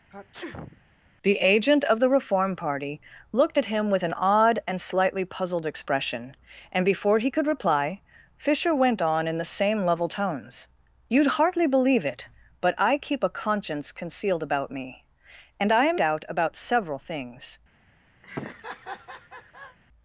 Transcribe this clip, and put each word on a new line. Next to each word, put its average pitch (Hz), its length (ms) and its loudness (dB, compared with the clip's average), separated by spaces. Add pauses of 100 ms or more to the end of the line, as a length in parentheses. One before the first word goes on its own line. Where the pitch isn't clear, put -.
(1200)
The 196 180 2
agent 220 440 4
of 226 160 4
the 254 80 4
Reform 196 480 2
party 143 460 -6 (280)
looked 294 280 2
at 269 100 4
him 214 240 -2
with 190 140 2
an 165 100 -2
odd 214 540 4
and 185 120 -4
slightly 185 440 2
puzzled 175 420 -4
expression, 135 720 -4 (360)
and 185 140 0
before 202 320 2
he 240 140 0
could 294 160 0
reply, 165 540 0 (340)
Fisher 302 360 0
went 254 300 2
on 160 240 0
in 160 120 -2
the 175 160 -2
same 208 300 0
level 170 240 0
tones: 165 600 -6 (400)
"You'd 269 320 2
hardly 339 260 2
believe 254 400 2
it, - 220 -8 (320)
but 175 180 2
I 240 200 2
keep 277 260 -4
a 185 60 -2
conscience 202 600 -4
concealed 175 540 -4
about 143 260 -4
me; 131 360 -12 (520)
and 208 140 0
I 240 140 4
am 339 120 0
doubt 156 320 0
about 165 260 -2
several 175 440 -2
things. 139 600 -10 (2500)